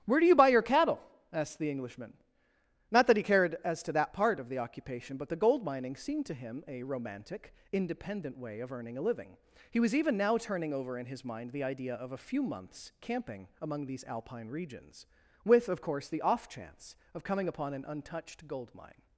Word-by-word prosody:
"Where 255 +8 +5
do 335 - +7
you 355 0 +10
buy 275 -3 +11
your 235 -4 +8
cattle?" 300 +5 +5 0.3
asked 155 -2 -4
the 155 -2 -1
Englishman, 125 -4 -8 0.7
not 240 +4 +8
that 240 -3 +8
he 210 - +2
cared 185 -4 +5
as 170 -1 -2
to 170 - -4
that 155 -1 +1
part 210 +1 +3
of 130 - -10
the 130 +1 -6
occupation, 125 +2 -8
but 145 +1 -8
the 165 - -4
gold 230 - +4
mining 135 -1 -5
seemed 290 0 -4
to 170 - -6
him 130 +1 -10
a 125 -3 -8
romantic, 125 - -8 0.2
independent 185 -4 -4
way 115 -3 -10
of 125 +2 -8
earning 120 0 -9
a - - -5
living. 235 +1 -3 0.3
He 235 - +2
was 235 +2 +3
even 305 -3 +3
now 205 +3 +3
turning 185 -10 -3
over 130 -2 -5
in 125 - -9
his 130 -1 -11
mind 120 0 -8
the 145 0 -5
idea 130 -1 -4
of 130 +2 -10
a 130 - -8
few 275 - -3
months 255 - -8
camping 225 - -6
among 145 -2 -5
these 130 -1 -8
Alpine 115 0 -9
regions, 160 +8 -11 0.4
with, 235 +2 +7
of 180 -3 -2
course, 140 -4 -5
the 160 - -4
off 235 0 +2
chance - - -16 0.2
of - - -9
coming 195 -2 -2
upon 145 -3 -4
an 135 -1 -8
untouched 165 +2 -10
gold 125 -6 -9
mine. - - -21
150 Hz, 215 wpm, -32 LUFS, 130-210 Hz, 0.7 s, buy